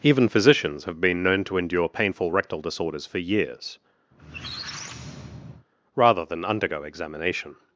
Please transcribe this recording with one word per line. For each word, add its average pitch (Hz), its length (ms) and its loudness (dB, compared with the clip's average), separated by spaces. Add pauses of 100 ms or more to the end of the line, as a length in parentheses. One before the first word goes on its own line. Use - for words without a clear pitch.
Even 135 240 6
physicians 101 600 4
have 85 160 -8
been 90 220 2
known 95 200 4
to 95 140 -4
endure 87 320 0
painful 95 420 -2
rectal 90 300 0
disorders 80 440 -6
for - 140 -8
years, 87 600 -4 (2250)
rather 117 260 6
than 85 220 -6
undergo 95 380 -2
examination. 78 760 -6 (180)